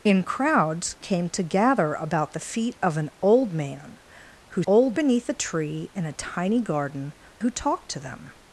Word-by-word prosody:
In 195 -3 +5
crowds 180 - +1
came 175 -3 -2
to 195 - -1
gather 190 - +3
about 160 -2 -2
the - - -4
feet 230 +8 -4
of 170 -4 +1
an 150 -2 -3
old 220 -1 +5
man 145 -3 -7 0.5
who 180 - -2
old 240 +9 +5
beneath 255 -5 +2
a - - +1
tree 155 - -4
in 185 -4 -4
a 150 - -6
tiny 190 - -1
garden 145 -6 -4 0.3
who 245 +3 +1
talked 290 +8 -3
to - - -6
them. - - -14
185 Hz, 175 wpm, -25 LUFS, 155-240 Hz, 0.5 s, In